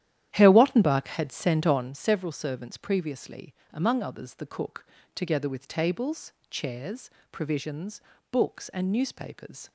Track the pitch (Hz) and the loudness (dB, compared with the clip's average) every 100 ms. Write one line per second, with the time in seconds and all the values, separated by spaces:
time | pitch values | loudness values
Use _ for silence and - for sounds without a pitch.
0 | _ _ _ - 202 196 277 240 151 139 | _ _ _ 8 10 10 8 4 4 2
1 | - - 147 - 180 160 165 135 123 139 | -2 -6 -6 -2 0 2 2 2 -2 -6
2 | - 208 180 - 147 127 123 - - 196 | 0 0 -2 -6 -6 -6 -10 -14 -4 -4
3 | 156 135 - - - _ _ 156 190 254 | -4 -10 -12 -14 -16 _ _ -2 0 0
4 | 151 - - - 151 - - - _ _ | -4 -10 -14 -12 -10 -8 -8 -10 _ _
5 | _ - 165 151 143 131 - - 170 180 | _ -8 -2 -2 -2 -6 -6 -2 -2 -2
6 | 262 320 - _ _ - 139 120 143 240 | -4 -6 -12 _ _ -8 -8 -8 -10 -12
7 | - _ _ - 151 147 156 147 190 - | -14 _ _ -8 -4 -4 -4 -8 -10 -12
8 | _ _ _ 262 - - - 180 185 214 | _ _ _ 0 0 -2 -10 -4 0 0
9 | 262 - - - - 135 - | -2 -6 -12 -12 -16 -16 -18